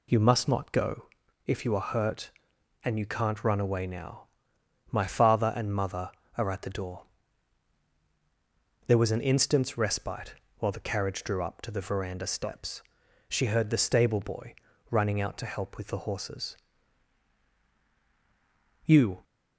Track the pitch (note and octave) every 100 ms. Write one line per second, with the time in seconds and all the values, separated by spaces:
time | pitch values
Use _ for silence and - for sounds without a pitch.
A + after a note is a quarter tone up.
0 | _ A#2 A2 B2+ - B2+ - - G#2 -
1 | - _ _ _ - - B2 G2+ - A#2
2 | G#2+ - - _ _ _ _ _ C3 A2
3 | G#2 - A2 G#2 A#2 G2+ G2 F#2+ F#2 F2+
4 | E2+ - - _ _ _ _ _ - A2+
5 | F#2 - A2+ A2 A2 A#2 G#2 G2+ F#2+ F2+
6 | F#2 _ _ - G2+ F#2+ G2+ F#2+ F#2 F2+
7 | - _ _ _ _ _ _ _ _ _
8 | _ _ _ _ _ _ _ _ - A#2+
9 | A2+ A2 C3 C3+ - C#3+ B2+ - G#2+ -
10 | - F#2 - - _ _ G#2 F#2+ - G#2+
11 | G2 F#2 - F#2+ E2+ - - G#2 F#2 G2
12 | F#2 F#2 F#2+ - G#2 - - - _ _
13 | _ _ _ - A#2 A2+ G#2+ A2 - B2
14 | A#2 G#2+ G#2 F#2 - - _ _ _ A2+
15 | G#2 G#2 G2+ - A2 - F#2+ - G2+ -
16 | - F#2+ - - - - _ _ _ _
17 | _ _ _ _ _ _ _ _ _ _
18 | _ _ _ _ _ _ _ _ - D#3
19 | A2+ F2+ _ _ _